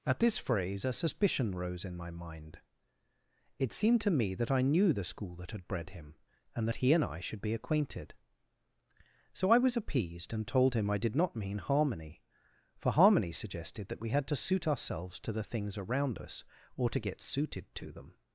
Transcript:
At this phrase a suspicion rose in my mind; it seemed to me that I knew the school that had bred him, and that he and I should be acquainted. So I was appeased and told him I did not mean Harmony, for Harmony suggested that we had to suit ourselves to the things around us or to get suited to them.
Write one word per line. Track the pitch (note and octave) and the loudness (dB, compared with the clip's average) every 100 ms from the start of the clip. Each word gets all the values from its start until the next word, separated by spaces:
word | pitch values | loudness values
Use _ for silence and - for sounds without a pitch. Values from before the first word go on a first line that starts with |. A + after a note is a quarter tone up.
At | - C3 | -2 2
this | A#3 - | 2 2
phrase | - G#2+ F2+ G2 | 0 0 0 -2
a | C3 | -2
suspicion | B2 E3 - G3+ - A2+ | 0 -2 2 0 2 0
rose | F2+ F2+ F2+ | -2 -4 -4
in | F#2+ | -6
my | F2 F2 | -6 -8
mind; | E2+ E2+ D#2+ D#2 - _ _ _ _ _ _ _ _ _ _ | -8 -10 -10 -12 -16 _ _ _ _ _ _ _ _ _ _
it | C3+ | -2
seemed | - G#3+ A#3+ | 2 4 4
to | G#3+ | 4
me | D#3 G2+ | 4 2
that | F#2 A#2 | 0 2
I | C3+ | 4
knew | C3 D#3+ G3+ | 4 4 4
the | G#2 | 2
school | F#2 - F#2 | 0 -2 -8
that | F2 F2 | -8 -8
had | G#2 - | -8 -4
bred | F2+ E2 | -6 -4
him, | F2 D2 - _ _ _ | -10 -14 -18 _ _ _
and | - A2+ | -2 -2
that | - | 2
he | B2+ | 2
and | E3 | 2
I | G2 D2+ | 2 -4
should | - G#2 | -8 -6
be | G#2+ | -4
acquainted. | A2 - D3+ D3 - D2+ - _ _ _ _ _ _ _ _ - _ _ | -4 -2 -2 -2 -6 -10 -16 _ _ _ _ _ _ _ _ -20 _ _
So | - F#3+ | -2 4
I | A#3+ | 4
was | B3+ | 4
appeased | A#3+ - C3 F2 F2 - | 2 0 0 0 -6 -4
and | A2 G#2+ | -4 0
told | C3 C3 | 4 4
him | B2 G#2 | 4 2
I | G#2 | 2
did | A2+ A#2+ | 2 2
not | E3 | 0
mean | A2+ G2 G2+ | 0 -4 -4
Harmony, | - C#3 D3+ F2 D#2 - _ _ _ _ _ - | 0 2 2 0 -8 -14 _ _ _ _ _ -4
for | C3 | 0
Harmony | A2 F#3+ F#3 F2 | 6 6 6 2
suggested | - G2+ F2 - - G2 | -2 -2 -4 -4 -6 -8
that | - | -6
we | A2+ | -2
had | C3+ C#3+ | -2 0
to | D3 | -2
suit | - F#3 E3 | 0 0 0
ourselves | D3 - E2 F2+ - | 0 0 -2 -6 -8
to | - | -4
the | A2 | -4
things | G#2 A2 G#2 G#2 | -4 -4 -4 -6
around | F#2+ C3 C#3+ F#2 | -4 -2 -2 -4
us | - - - - _ - | -8 -10 -12 -20 _ -2
or | A#2+ | 0
to | B2+ | 0
get | G#2 - | -2 -4
suited | - - D3 F#2+ - - | -4 -2 -2 -6 -10 -12
to | E2 | -10
them. | E2 - _ _ | -12 -16 _ _